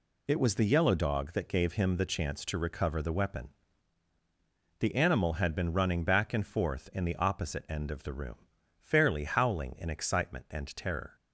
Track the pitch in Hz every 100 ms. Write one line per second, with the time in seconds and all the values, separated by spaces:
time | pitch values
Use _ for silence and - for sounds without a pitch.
0 | _ _ - 147 127 - 104 143 160 87
1 | 78 71 71 101 85 92 87 - 95 90
2 | 92 - 73 73 - 85 82 - 85 78
3 | 78 80 98 71 64 _ _ _ _ _
4 | _ _ _ _ _ _ _ _ 113 123
5 | 170 143 85 80 87 80 85 87 95 87
6 | 82 95 107 110 - 107 85 67 - -
7 | 87 - 95 - - 80 - 78 76 76
8 | - 69 64 - _ _ _ _ _ 156
9 | 151 76 73 - 123 87 65 - 82 76
10 | - 90 - 64 - 78 69 - 95 73
11 | 58 _ _